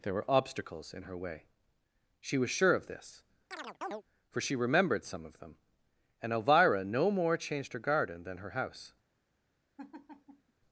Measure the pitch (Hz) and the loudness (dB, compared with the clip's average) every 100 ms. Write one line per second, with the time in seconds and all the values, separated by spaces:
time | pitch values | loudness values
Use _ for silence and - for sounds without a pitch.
0 | 104 95 - 135 131 - - 82 - 92 | -2 -2 4 2 2 -10 -8 -12 -12 -14
1 | 95 90 90 78 _ _ _ _ _ _ | -10 -8 -8 -10 _ _ _ _ _ _
2 | _ _ - 139 120 - 190 120 - 87 | _ _ -4 0 0 4 4 4 0 -14
3 | - - _ _ _ 359 247 - 349 220 | -14 -20 _ _ _ -12 -12 -10 -8 -8
4 | _ _ _ 123 - 135 120 156 185 101 | _ _ _ -6 -2 0 4 4 4 0
5 | - 82 80 - 80 78 _ _ _ _ | -2 -12 -12 -16 -20 -20 _ _ _ _
6 | _ _ 113 113 107 156 180 101 95 117 | _ _ -2 0 6 8 8 4 0 2
7 | 185 196 165 165 - 147 131 120 113 151 | 2 2 0 0 -2 -6 -6 -6 0 0
8 | 107 87 90 90 98 131 101 - - _ | 0 -6 -10 -10 -8 -6 -6 -8 -20 _
9 | _ _ _ _ _ _ _ - 269 285 | _ _ _ _ _ _ _ -20 -18 -18
10 | - 294 - - _ _ _ | -20 -20 -20 -20 _ _ _